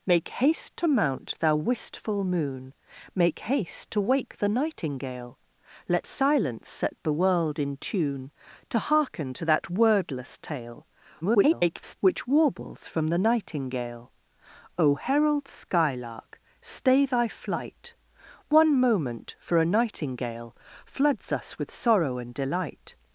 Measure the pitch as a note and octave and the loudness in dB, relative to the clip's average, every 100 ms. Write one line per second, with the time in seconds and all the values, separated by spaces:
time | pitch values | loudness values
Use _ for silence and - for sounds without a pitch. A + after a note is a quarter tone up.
0 | - F3 - - C4+ D#4+ - - E4 C4 | 4 2 0 0 0 0 -6 -4 0 2
1 | D3+ C3 - - D#3+ D3+ E3 A#3+ - - | 0 -2 -8 -2 2 2 0 -2 -6 -10
2 | - G3+ F#3 F3+ C#3+ C3 C3 _ _ - | -4 -2 0 0 -2 -4 -12 _ _ -20
3 | - - E3+ - - C#4 F3 - - G#3+ | -8 2 2 0 -2 -2 -2 -8 -4 -2
4 | G3 A3 - - G#3 A3+ D#4 - D#3 C3+ | 0 0 -2 -4 -2 0 -2 -4 -6 -4
5 | C3 B2+ B2 B2 _ _ _ - - F3 | -6 -8 -10 -16 _ _ _ -20 -2 -2
6 | - - C#4 D4+ D3+ A#2 - - - - | -2 0 2 4 0 -4 -10 -4 -4 -2
7 | D#3 D3 F#3+ F3 D#3+ D3 C#3+ C#3 - G3 | -2 0 2 2 0 -2 -4 -4 -4 -2
8 | D3 C#3 C3+ _ - - _ A#3 - D4+ | 0 -2 -8 _ -20 -20 _ -2 2 0
9 | D4 - C3+ B2+ D#3+ D3+ - F3+ A3+ G#3 | 0 -4 -6 -4 0 0 0 2 4 4
10 | F3 B2+ B2 - - C#3+ A#2 A#2+ _ _ | 0 -6 -8 -14 -8 -8 -8 -14 _ _
11 | - - E3+ A3+ C4 - F3 - - - | -20 -6 2 4 4 4 0 0 -18 0
12 | F#3+ F3+ - D4 D#4 - - B2 - D#3+ | 0 0 2 4 4 0 -12 -12 -6 -2
13 | D#3 E3+ G#3 A#3 - D3 C3 B2+ A#2+ A#2+ | 0 2 2 0 -2 -6 -4 -4 -6 -10
14 | A#2+ _ _ _ - - - - D3+ C#3+ | -16 _ _ _ -20 -20 -10 2 2 2
15 | - C#4+ D4+ D4 - - - F3 D#3 B2 | 2 2 4 0 -4 -16 -2 0 0 -2
16 | A#2+ A2+ _ - _ _ - - C4 C4+ | -8 -12 _ -20 _ _ -16 -2 2 4
17 | C#4 A#3+ A#3+ - - E3 B2 _ - _ | 4 2 0 -4 -6 -4 -6 _ -20 _
18 | _ _ - - _ D4+ D#4+ C4+ B3+ G#3 | _ _ -20 -20 _ 6 6 4 4 4
19 | C3+ A#2 - - - E3+ D#3+ G#3+ A#3 - | 0 -4 -10 -18 2 2 4 2 0 -2
20 | C#3 B2+ B2 A#2 A#2 - - - - - | -4 -2 -4 -6 -10 -14 -20 -20 -16 0
21 | D4 C4 - C3+ - - D3 - A#3+ G#3+ | 0 0 -4 -4 -4 -8 -8 -2 2 2
22 | D3 B2 A#2+ B2 C3+ F3 E3+ - - - | 2 -2 -6 -4 -2 -2 -4 -8 -20 -20
23 | _ | _